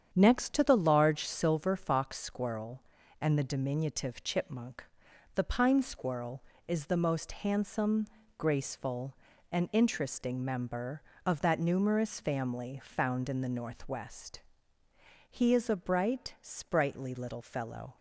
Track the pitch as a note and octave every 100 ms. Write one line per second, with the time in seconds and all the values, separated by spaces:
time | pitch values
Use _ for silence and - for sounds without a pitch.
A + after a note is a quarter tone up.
0 | _ F3+ G3+ B3 - - C#4+ A#3+ D#3+ D3+
1 | D#3 D#3 - - D#3+ D#3 F#3 F#3+ - C3+
2 | C3+ - - - B2 A2 A2+ B2+ _ _
3 | _ - D#3 D3 C3+ C#3 C3+ D3 D#3 -
4 | C3 - - F#3 - B2+ A#2+ - - _
5 | - - - - - - B3 C4+ B3+ -
6 | B2+ B2 A#2+ C3 - _ - E3+ C#3+ F3
7 | E3+ E3 - - G3+ G3+ G3+ - G#3+ A3
8 | G#3+ - _ - D#3 C#3+ - - C3+ B2
9 | C3+ - - _ _ E3+ F3 A3 A#3 -
10 | C#3+ - B2+ B2+ C3 B2+ B2 A#2+ B2 D3
11 | - - - D#3+ F3 E3 E3 F3+ G3+ G#3+
12 | A3 - - C#3 B2+ B2 B2 C3+ - -
13 | C3 B2+ B2+ C3 B2+ A#2+ A#2 - - B2+
14 | G#2 - - - - _ _ _ _ _
15 | - - _ - A#3+ A#3+ A3+ G3 - F3+
16 | G3+ C4 - - - - - E3 C#3+ -
17 | C3 B2 B2 A#2+ - C3 A#2 A2+ A2 -